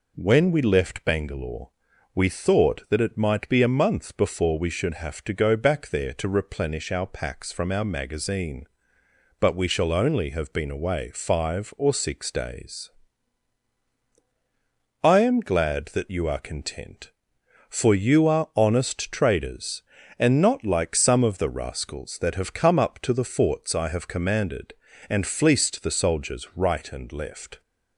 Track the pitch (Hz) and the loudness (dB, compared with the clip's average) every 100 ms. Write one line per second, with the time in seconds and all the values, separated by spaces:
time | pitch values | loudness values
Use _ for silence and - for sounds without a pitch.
0 | _ - 87 135 180 165 123 95 92 - | _ -4 4 4 4 2 4 4 2 -4
1 | - 80 76 69 62 60 62 _ _ _ | -2 -2 -2 -6 -8 -10 -14 _ _ _
2 | _ - 95 - - 185 78 - - 107 | _ 0 0 2 4 6 4 2 -2 0
3 | 113 - 107 107 - 127 120 131 190 131 | 0 0 0 0 0 2 4 2 0 0
4 | - - 101 - 82 80 87 - 92 80 | -8 -2 -2 0 0 0 -2 -2 -6 -4
5 | 80 - - 95 110 110 131 147 - 73 | -10 -8 -8 0 2 4 2 0 -4 -6
6 | 67 - 98 98 - - 82 78 - 90 | -6 -6 -2 -2 -2 -4 -4 -4 -6 -6
7 | 92 - 71 - - - 87 98 110 76 | -6 -8 -8 -8 -12 -6 -4 -2 -4 -6
8 | 67 78 - 98 85 65 67 _ _ _ | -6 -6 -4 -4 -4 -8 -14 _ _ _
9 | _ _ _ _ 95 87 92 - 85 85 | _ _ _ _ 2 2 -2 0 0 2
10 | 127 147 73 73 78 85 73 69 85 85 | 2 0 -2 -4 -6 -4 -6 -4 -4 -4
11 | 60 - - 85 80 92 107 - 143 - | -6 -10 -2 0 0 -4 -8 -2 -2 0
12 | - 67 - - 62 60 - - - _ | -6 -6 -8 -6 -6 -10 -14 -16 -16 _
13 | _ _ _ _ _ _ _ _ _ _ | _ _ _ _ _ _ _ _ _ _
14 | _ _ _ _ _ _ _ _ _ _ | _ _ _ _ _ _ _ _ _ _
15 | 156 190 240 247 - 90 78 71 71 - | 6 6 6 2 0 0 2 -2 -4 -6
16 | - 87 80 67 - 76 - - - - | -4 -4 -2 -4 -6 -8 -8 -12 -16 -18
17 | - _ _ _ _ _ _ - 117 101 | -20 _ _ _ _ _ _ 2 4 4
18 | 107 151 156 156 - - 110 120 131 - | 4 4 4 2 0 2 4 4 0 -6
19 | - - 131 90 67 64 - - _ - | -10 0 2 2 -2 -10 -10 -12 _ -20
20 | - - 123 135 196 277 104 87 82 - | -20 0 4 6 4 2 0 0 0 0
21 | - 127 120 98 73 62 62 - - 71 | 2 4 2 0 -4 -4 -8 -8 -10 -12
22 | - - 87 82 92 - 165 175 117 - | -12 -4 -4 -4 -8 2 2 4 0 -2
23 | - 123 123 - 98 69 - 85 80 85 | -2 -2 -2 2 2 0 -4 -4 -2 -4
24 | - 87 87 107 95 - - - _ - | -6 -4 0 0 -2 -6 -14 -20 _ -20
25 | - 104 92 - 156 135 - - 82 - | -4 -2 -2 2 4 4 0 -4 -6 0
26 | 92 80 71 64 - 85 92 78 - 67 | 0 0 -4 -10 -10 -2 0 0 -6 -12
27 | 62 73 73 - - - _ _ _ | -10 -8 -10 -12 -18 -20 _ _ _